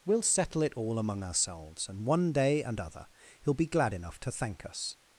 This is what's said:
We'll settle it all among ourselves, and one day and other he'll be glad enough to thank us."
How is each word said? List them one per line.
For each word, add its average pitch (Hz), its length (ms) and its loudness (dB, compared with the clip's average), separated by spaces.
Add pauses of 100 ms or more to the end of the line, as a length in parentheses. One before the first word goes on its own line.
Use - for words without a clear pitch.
We'll 220 160 4
settle 160 420 2
it 147 100 2
all 113 240 0
among 107 260 0
ourselves, 82 640 -4
and 101 200 -6
one 170 240 4
day 143 320 4
and 110 160 -4
other - 280 -10 (360)
he'll 147 100 2
be 160 120 2
glad 143 280 2
enough 87 280 -8
to 135 120 -4
thank 107 320 -6
us." - 320 -8 (220)